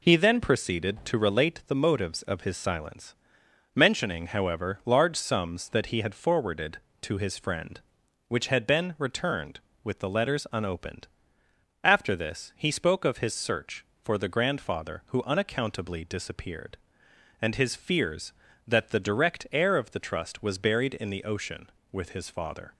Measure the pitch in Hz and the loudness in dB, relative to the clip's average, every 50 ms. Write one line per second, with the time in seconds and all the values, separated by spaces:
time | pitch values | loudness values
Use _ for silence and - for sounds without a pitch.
0 | _ 180 170 160 180 214 240 240 - - 135 - - - 92 82 76 95 104 - | _ 8 8 10 8 6 6 4 4 4 4 4 4 -2 -2 0 0 -2 -2 -2
1 | - - - 113 107 101 98 117 147 165 - - - - 143 135 143 170 156 123 | -4 -2 2 4 4 4 6 4 4 2 0 -6 -6 -2 0 2 4 2 2 2
2 | 95 82 82 - - - 98 92 - 98 90 - - 98 87 80 78 76 - - | 0 -4 -4 -8 -4 -4 -4 -2 -2 -4 -4 -2 -2 -2 -2 -2 -4 -10 -12 -14
3 | - - - _ _ _ _ _ _ _ _ _ _ _ _ 131 151 202 226 - | -20 -20 -20 _ _ _ _ _ _ _ _ _ _ _ _ 6 6 6 6 2
4 | - 107 87 82 82 82 - 104 95 90 85 80 87 92 98 - _ 117 120 135 | -2 -4 -4 -6 -6 -2 0 0 2 2 0 -2 -2 -4 -4 -4 _ 4 4 6
5 | 160 175 156 - - - 135 101 90 85 85 87 - - - 113 104 - - 113 | 6 4 2 -4 -2 0 0 0 0 -2 -6 -8 -8 -2 -2 -2 0 0 -2 -2
6 | 104 107 95 - - 165 175 165 120 95 80 78 78 76 - - _ _ _ _ | -2 -4 -6 -2 0 0 0 2 0 -2 -4 -4 -6 -8 -8 -14 _ _ _ _
7 | - - 107 95 101 95 - - - 98 87 82 82 - - - _ _ _ _ | -6 -4 -4 -2 -2 -4 -6 -6 -6 -4 -4 -4 -6 -10 -14 -18 _ _ _ _
8 | _ _ _ _ _ _ 117 120 - - 135 127 107 110 143 160 175 180 160 - | _ _ _ _ _ _ -2 -2 2 2 2 2 4 2 2 2 2 -4 -4 -4
9 | 147 123 - - - 180 131 87 73 76 - - _ _ _ _ _ 110 95 _ | -4 -4 -4 -4 -2 -2 -2 -2 -4 -8 -12 -18 _ _ _ _ _ -6 -4 _
10 | - 95 95 113 117 131 143 143 - - - 110 107 98 90 82 - 76 73 - | -4 -2 0 0 2 2 0 -2 -4 -4 -4 -2 -2 -2 -4 -4 -6 -12 -12 -12
11 | - _ _ _ _ _ _ _ _ _ _ _ _ _ _ _ - 175 196 196 | -18 _ _ _ _ _ _ _ _ _ _ _ _ _ _ _ 4 6 6 6
12 | - - 101 82 82 76 - - - - _ - - 151 143 - - 175 190 185 | 4 -2 0 0 -2 -6 -6 -8 -14 -16 _ -2 -2 0 0 2 2 2 2 4
13 | - 151 123 - - 113 - - - - 101 76 69 - - - _ _ _ _ | 2 0 0 0 -2 -2 -2 -4 -2 -2 -2 -4 -4 -10 -14 -16 _ _ _ _
14 | _ - 107 101 104 95 - 117 120 131 143 135 - - 90 80 80 82 78 - | _ -2 0 0 0 0 0 0 2 2 0 -2 -2 -2 -2 -2 -4 -6 -10 -12
15 | _ _ - 127 - - 143 185 202 - - - 117 104 - - 90 90 87 82 | _ _ -2 -2 0 0 0 0 0 -2 -2 -2 -2 -2 -2 -6 -6 -6 -6 -8
16 | 82 - - 90 - - - - - 95 82 78 - - - _ _ _ _ _ | -6 -6 -6 -6 -6 -6 -10 -10 -8 -10 -10 -10 -12 -16 -18 _ _ _ _ _
17 | _ _ _ _ _ _ _ _ 113 110 110 131 135 117 - - - - 180 170 | _ _ _ _ _ _ _ _ -2 -2 2 2 0 0 0 -8 -2 0 2 2
18 | 117 82 78 87 - - _ _ _ - - _ _ - 113 110 - - - 107 | 2 0 -2 -8 -10 -14 _ _ _ -20 -20 _ _ 4 4 4 4 4 0 0
19 | 92 104 101 117 156 170 - - - - - 147 170 196 196 151 113 - - 95 | 2 2 2 2 2 2 0 -4 -12 -2 0 2 2 4 2 2 0 -2 -8 -10
20 | - - - 82 82 - - - - 104 95 92 - 110 110 117 127 139 - - | -6 -4 -4 -4 -4 -6 -10 -4 -4 -4 -4 0 0 2 2 2 0 0 -4 -6
21 | 117 104 98 95 - 107 107 101 - - 85 - - - _ _ _ _ - 95 | -6 -6 -6 -4 -4 -4 -4 -4 -4 -8 -10 -12 -14 -20 _ _ _ _ -6 -6
22 | 87 - - 95 87 - - 90 82 78 - - - - _ | -6 -6 -8 -8 -8 -8 -6 -6 -6 -6 -6 -10 -12 -14 _